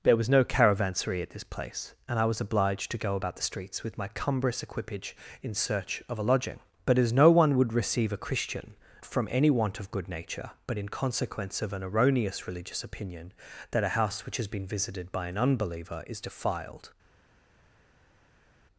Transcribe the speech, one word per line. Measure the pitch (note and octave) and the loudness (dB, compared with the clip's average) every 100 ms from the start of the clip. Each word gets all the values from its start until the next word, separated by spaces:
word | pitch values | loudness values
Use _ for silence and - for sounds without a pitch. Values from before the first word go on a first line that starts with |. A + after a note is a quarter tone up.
There | - A#2 | 6 4
was | A2+ | 6
no | C3+ | 6
caravansary | B2+ - A2+ G2+ G2 F#2 - F#2 | 6 6 6 6 0 0 -2 -4
at | F2 | -4
this | - | -8
place, | - - - - - - - | -10 -8 -8 -8 -12 -16 -4
and | A#2 | 0
I | |
was | A2+ A2+ | 2 0
obliged | G#2 G#2+ G2 G2 - | 0 4 4 0 -4
to | G#2+ | -4
go | G#2 | -2
about | G2 F#2 | -2 -2
the | - | -4
streets | - - F#2+ - | -6 -6 -8 -8
with | A2+ - | -6 -6
my | G2 | -8
cumbrous | - - C3+ B2+ - | -4 -2 2 0 -2
equipage | - - G2+ G2+ - - - - | -6 -8 -6 -8 -8 -14 -20 -10
in | A#2+ | -6
search | G#2 - G#2 F2+ - - | -4 0 -2 -2 -10 -6
of | A2 | -2
a | |
lodging; | G#2+ C3 - - _ _ - | 2 2 0 -10 _ _ 2
but | B2 | 4
as | A#2+ | 4
no | A#2+ D#3 | 8 8
one | E3+ D#3 | 8 6
would | C3 B2 | 4 4
receive | A#2 A2 - A2 | 2 0 0 0
a | G#2 | -2
Christian, | - B2+ - - - G#2+ - - | -4 -4 -4 -8 -10 -20 -20 -20
from | - C3+ A2 | -4 -4 0
any | B2+ D3+ | 4 4
want | B2 G#2+ - | 4 0 -2
of | G2+ | -6
good | G2+ F#2 | -6 -4
nature, | E2+ - - A#2 - - | -10 -8 -10 -10 -12 -6
but | G#2 | -6
in | G2+ | -4
consequence | - C3 - B2 - G2 - | -4 -2 -2 -4 -4 -6 -4
of | G2+ | -6
an | G2 | -4
erroneous | F#2+ G#2+ C3 C3 G#2 - - | -2 4 4 4 0 -4 -8
religious | F2+ F2+ - | -8 -8 -10
opinion | A2+ - G2 F2 F2 _ - - - | -10 -8 -8 -8 -14 _ -20 -18 -4
that | A#2 | 0
a | G2 A#2 | 0 0
house | G#2+ - - | -2 -2 -8
which | - | -6
has | G#2 | -4
been | G2+ F#2+ | -6 -4
visited | G2+ - F#2+ F2+ | -4 -4 -6 -6
by | F#2+ F2 | -6 -4
an | F#2+ | 0
unbeliever | B2+ B2 F#2+ E2+ E2+ E2 | 2 2 0 -4 -8 -10
is | - A2+ | -8 -10
defiled. | - - G#2+ E2+ - - - _ _ _ _ _ _ _ _ _ _ _ _ _ _ _ _ _ _ | -10 -4 -4 -2 -8 -14 -18 _ _ _ _ _ _ _ _ _ _ _ _ _ _ _ _ _ _